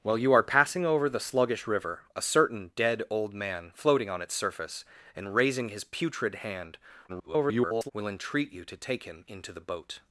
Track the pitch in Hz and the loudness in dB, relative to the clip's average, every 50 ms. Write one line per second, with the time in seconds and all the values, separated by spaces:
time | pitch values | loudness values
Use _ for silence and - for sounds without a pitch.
0 | _ 107 110 113 123 131 131 117 107 - - 139 147 - - 180 175 165 156 147 | _ 0 0 2 6 8 8 8 8 8 6 6 6 6 2 -2 0 2 2 2
1 | 143 143 123 110 - - - 127 127 120 117 104 - 113 107 98 90 85 85 - | 2 0 0 -2 -6 0 2 2 4 4 2 -4 -2 -2 -2 0 0 -4 -8 -10
2 | - _ _ 95 - - - 156 160 139 120 104 95 90 _ - 113 117 117 110 | -14 _ _ -6 -4 2 4 4 4 4 0 -10 -10 -8 _ 0 2 2 2 0
3 | 110 - 107 110 107 104 101 101 101 98 92 87 85 85 _ - - 151 143 131 | -2 -2 -2 -2 -2 -2 -4 -6 -6 -4 -4 -6 -8 -12 _ 2 4 4 4 4
4 | 113 98 92 87 87 - - - 107 95 - - 82 80 - - - _ - - | 2 -2 -4 -6 -6 -6 -6 -4 -4 -4 -4 -4 -10 -8 -10 -14 -14 _ -20 -20
5 | - - - - 98 98 98 117 127 139 127 127 120 110 101 104 - _ - - | -20 -16 -12 -10 -10 0 2 4 4 4 2 -2 -6 -6 -8 -10 -12 _ -4 -2
6 | 165 160 - - 123 107 98 - - 110 98 92 87 82 - - _ - - - | -2 -2 -2 -2 -2 -2 -2 -4 -8 -8 -8 -8 -10 -12 -14 -20 _ -20 -20 -20
7 | - - 90 90 _ - - 156 143 143 110 120 123 87 110 113 113 139 - 107 | -14 -12 -12 -12 _ -2 -2 0 2 2 2 2 2 2 0 -2 -4 -4 -8 -6
8 | 104 104 98 92 - - - 147 147 - - 90 85 - 98 - - - 127 - | -6 -6 -8 -8 -10 -4 -2 -2 -2 -2 -8 -14 -14 -14 -14 -12 -6 -6 -6 -6
9 | - - 82 82 92 - 104 95 - - 87 82 82 - 90 85 - - - - | -6 -12 -16 -16 -16 -16 -14 -14 -12 -12 -14 -12 -8 -8 -8 -8 -8 -12 -16 -18
10 | _ _ | _ _